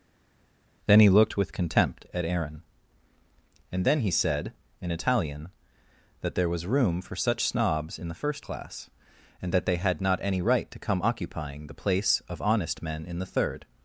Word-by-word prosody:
Then 105 +1 +9
he 105 - +10
looked 105 +3 +6
with 100 -1 0
contempt 85 -4 +1
at 90 -1 -2
Aaron. 80 -3 -3 1.1
And 90 0 -2
then 150 +8 +4
he 105 -6 0
said, 75 -3 +1 0.3
in 90 - -5
Italian, 85 -4 -1 0.7
that - - -4
there 90 -1 +1
was 85 0 -3
room 105 -7 +2
for 90 - -10
such - - +1
snobs 80 +1 -1
in 85 - -7
the 85 - -6
first 145 - -4
class, - - -9 0.5
and 90 0 -4
that 90 - +2
they 90 - +2
had 90 +1 -1
not 95 -1 +2
any 95 -2 -1
right 125 +4 +1
to - - -12
come 100 -4 -1
occupying 75 -9 -3
the 80 - -12
place 95 0 +2
of - - -7
honest 105 -4 0
men 80 -1 -5
in 85 -1 -6
the 95 - -3
third. - - -2
90 Hz, 180 wpm, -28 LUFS, 85-100 Hz, 1.1 s, he